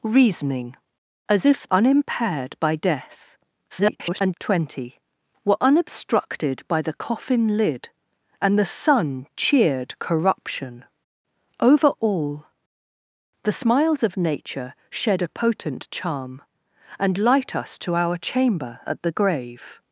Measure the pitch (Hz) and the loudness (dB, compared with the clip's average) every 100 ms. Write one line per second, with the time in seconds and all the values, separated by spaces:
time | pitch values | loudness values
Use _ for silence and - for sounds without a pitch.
0 | 220 240 240 175 143 131 120 - _ _ | 2 4 4 2 -4 -4 -6 -14 _ _
1 | _ _ - 208 277 277 - 185 240 277 | _ _ 0 2 4 2 2 2 6 4
2 | - - 220 151 127 - 156 156 185 139 | 2 -4 -4 -4 -6 -2 -2 0 0 -2
3 | - - - _ _ _ _ - 208 - | -6 -20 -20 _ _ _ _ 0 0 0
4 | - 175 190 175 - 180 151 - 123 _ | -8 -2 -2 -2 -2 0 -2 -6 -12 _
5 | _ _ _ _ 202 - 269 302 - - | _ _ _ _ 0 2 4 4 2 -10
6 | - 220 - - 147 131 _ 160 156 - | 0 -2 -2 -4 -4 -4 _ -2 -2 -6
7 | - 233 - 240 220 208 202 127 - _ | -8 -8 -2 0 2 2 0 -2 -12 _
8 | _ _ _ _ - 202 196 - - 269 | _ _ _ _ 0 2 0 0 2 2
9 | 151 131 135 - - 277 180 131 131 - | 2 -6 -10 -4 2 4 4 2 -6 -10
10 | - 165 180 - - - 127 120 - _ | -2 2 2 0 -6 -8 -10 -12 -20 _
11 | _ _ _ _ _ _ 240 294 294 - | _ _ _ _ _ _ 6 6 4 2
12 | 220 185 147 147 - _ _ _ _ _ | -2 0 -2 -6 -12 _ _ _ _ _
13 | _ _ _ _ - - 226 254 320 311 | _ _ _ _ -4 -2 2 2 2 2
14 | 208 185 170 151 - - 127 - _ - | 0 0 -2 -2 -6 -10 -10 -14 _ -4
15 | 233 185 180 - 233 220 160 131 - - | -2 0 -2 -2 -2 -2 -6 -8 -10 -8
16 | 180 143 131 131 _ _ _ _ - - | -6 -6 -8 -14 _ _ _ _ -20 -4
17 | 196 185 220 269 - 147 120 - - 170 | -2 0 2 2 0 -6 -6 -8 -2 0
18 | 170 175 - 254 262 180 123 120 - 143 | 0 -2 -4 0 2 0 -4 -10 -8 -4
19 | 175 165 202 151 120 120 - - _ | -4 0 0 0 -6 -14 -20 -20 _